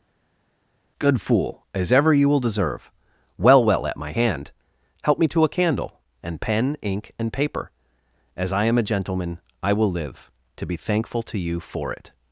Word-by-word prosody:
"Good 140 -6 +2
fool, - - 0
as 95 +2 -2
ever 145 +5 +6
you 140 -1 +5
will 145 0 +4
deserve 105 - -2 0.5
well 130 +6 +8
well 110 -5 +2
at - - -4
my 75 +1 -7
hand, 90 -8 -1 0.5
help 150 - +3
me 165 - +4
to 160 +2 +1
a 155 - +5
candle, 170 - -1 0.2
and 85 -2 -7
pen, 120 +7 0
ink, 100 0 -5
and 115 -1 -3
paper; 145 +6 -3 0.7
as 90 +1 -2
I 100 +2 +1
am 115 +1 +3
a 120 - +4
gentleman, 95 -4 -3 0.2
I 100 +2 +2
will 105 -1 +2
live 80 -7 -7 0.3
to - - -7
be 90 - -4
thankful 110 +4 -2
to 110 - -6
you 85 -1 -3
for 80 - -5
it!" - - -16
110 Hz, 180 wpm, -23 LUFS, 90-130 Hz, 0.7 s, well